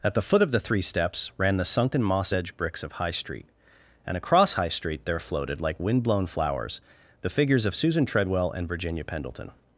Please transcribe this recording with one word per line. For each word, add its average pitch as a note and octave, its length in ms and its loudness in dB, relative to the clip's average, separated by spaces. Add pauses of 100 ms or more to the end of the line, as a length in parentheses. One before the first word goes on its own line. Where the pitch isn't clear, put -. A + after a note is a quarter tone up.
At G#2 120 -2
the A2 60 4
foot G3+ 200 4
of F3 100 2
the A#2 80 2
three G#2+ 220 0
steps - 560 -2
ran G2 200 2
the F2+ 80 0
sunken B2+ 360 2
moss G2 320 2
edge F2+ 260 -2
bricks - 280 -4
of D2+ 80 -10
High E2+ 180 -4
Street, - 360 -6 (600)
and F2+ 100 -4
across F3+ 360 4
High F2 160 0
Street D#2 360 -4
there E2 140 -2
floated, C#2+ 420 -4
like D#2+ 200 -4
wind A#2 240 2
blown G2+ 220 2
flowers, C#2+ 540 -4 (420)
the F#2 60 -4
figures C3+ 380 2
of F#2+ 80 0
Susan D#3+ 320 2
Treadwell F#2 460 0
and F2 160 -4
Virginia E2 340 -4
Pendleton. C2 480 -8 (260)